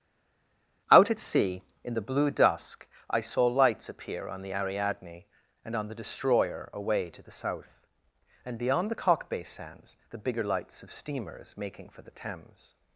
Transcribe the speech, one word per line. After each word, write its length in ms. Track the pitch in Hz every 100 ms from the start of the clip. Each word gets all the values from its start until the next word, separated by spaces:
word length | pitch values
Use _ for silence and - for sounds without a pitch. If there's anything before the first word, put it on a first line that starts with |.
| _ _ _ _ _ _ _ _ _
Out 180 | 147 208
at 100 | 220
sea 460 | - 143 98 92 _ _
in 100 | 120
the 80 | 113
blue 280 | 107 135 147
dusk 560 | 123 110 85 - - - - -
I 120 | 117
saw 240 | - - 123
lights 420 | 123 131 110 -
appear 400 | - - 90 98
on 140 | 95
the 100 | 95
Ariadne 720 | 98 95 98 101 101 90 85 - _ _ _
and 100 | 117
on 140 | 110 107
the 60 |
destroyer 720 | 107 107 - 135 117 92 82 -
away 340 | 104 104 104 87
to 120 | -
the 100 | -
south, 380 | - 107 87 - _ _ _ _ _ _ _
and 140 | 127 117
beyond 320 | 123 143 208
the 60 |
Cock 360 | 233 - 165 -
bay 140 | 95
sands 520 | 85 - 80 78 - - _
the 60 | 113
bigger 280 | 127 117
lights 380 | 104 92 - -
of 100 | 98
steamers 640 | - - 143 90 60 - -
making 320 | 101 - -
for 140 | -
the 80 | -
Thames. 680 | - 113 90 - 98 - _ _